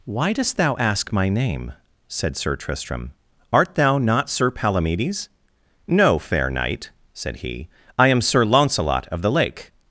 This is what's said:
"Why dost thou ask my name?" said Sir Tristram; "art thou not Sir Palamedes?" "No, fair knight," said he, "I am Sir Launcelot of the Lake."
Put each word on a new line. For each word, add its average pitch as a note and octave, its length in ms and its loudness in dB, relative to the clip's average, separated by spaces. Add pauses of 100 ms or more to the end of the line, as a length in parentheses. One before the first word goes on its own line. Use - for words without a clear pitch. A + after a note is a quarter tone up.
"Why C3+ 280 0
dost B3+ 240 -2
thou D3+ 200 2
ask A2 360 -2
my F#2+ 160 2
name?" F#2 440 -2 (340)
said D#2 280 -4
Sir C#2+ 200 -2
Tristram; C2+ 580 -8 (400)
"art D#3 220 2
thou C#3 240 2
not A#2+ 320 0
Sir B2 180 0
Palamedes?" G2 800 -2 (560)
"No, E3 320 4
fair C#2+ 320 -2
knight," B1+ 400 -4 (240)
said - 320 -8
he, B1 240 -10 (300)
"I B2+ 80 6
am B2+ 140 4
Sir A#2+ 220 2
Launcelot G#2 680 2
of E2+ 120 -4
the G2 80 2
Lake." B2+ 440 -2 (160)